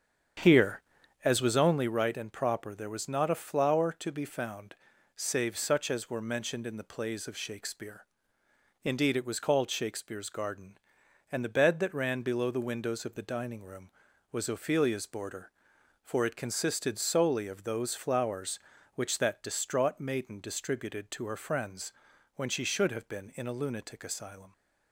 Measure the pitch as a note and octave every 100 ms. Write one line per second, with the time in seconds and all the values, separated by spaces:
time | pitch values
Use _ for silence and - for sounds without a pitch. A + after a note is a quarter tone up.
0 | _ _ _ - F3 C#3+ G2 - _ _
1 | _ _ C#3 B2 B2 B2 D#3+ D3+ A#2+ A2+
2 | A2+ A#2 A2 - B2+ A#2 G#2+ G2+ G#2+ A2
3 | - C3+ D#3 E3 - D3 C#3+ D#3 E3 E3
4 | E3 D3+ C#3 - A#2 G2+ G2+ - _ _
5 | _ - - C3+ A#2 G#2+ - D3 - B2
6 | - A#2 A2+ A#2+ A2+ A#2+ A#2 A2 - -
7 | A2+ A2 - A2 - G#2 - - G#2 A2
8 | _ _ _ _ _ _ _ _ D3 B2+
9 | C#3+ B2+ B2 A2+ - C#3 B2 - A2+ -
10 | - G#2+ G2+ - G#2 G2 F#2+ G2+ _ _
11 | _ _ _ C3+ A#2+ B2 D3+ E3 C#3+ D3
12 | C3 B2+ B2 A#2+ B2 B2 A#2+ A#2 A#2 A2+
13 | A#2 - G#2 B2 B2 A2+ F#2+ F#2+ F#2 _
14 | _ _ _ A#2+ G#2 A2 - D#3+ C#3 G#2
15 | - A2 G2 F#2+ - _ _ _ _ _
16 | - C3 A#2 - B2 - E3 - C3+ A2
17 | - E3 E3+ A#2+ G2+ F#2+ G#2+ A2 A#2+ -
18 | - B2+ A#2+ F#2+ F#2+ - - - _ -
19 | B2 - A#2+ - - - - C3+ C3+ -
20 | C3+ C3+ - G2+ G#2 - - B2+ G#2+ G#2
21 | G2+ - A2 A2 - D3+ G#2 F#2+ - _
22 | _ _ _ - C3 - B2+ - G3 A2
23 | - G2+ G2 - B2 A#2+ C#3+ A2+ - -
24 | - - G2+ G2 F#2+ _ _ _ _